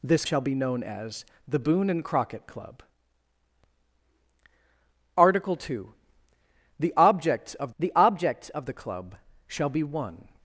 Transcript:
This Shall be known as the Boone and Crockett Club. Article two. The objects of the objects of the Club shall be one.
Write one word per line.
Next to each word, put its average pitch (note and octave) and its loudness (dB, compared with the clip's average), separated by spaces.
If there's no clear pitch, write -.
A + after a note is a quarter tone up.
This D3+ 2
Shall C#3+ 0
be C3+ -4
known B2+ -2
as G#2+ -10
the C3+ -2
Boone F3+ 2
and E3+ 0
Crockett - -4
Club. - -16
Article F#3 4
two. A2 -8
The - 0
objects D#3+ 4
of C3+ -8
the F3 -2
objects F3 2
of C#3 -10
the B2+ -8
Club F#2 -10
shall C#3+ -2
be D3+ -2
one. C#3+ -8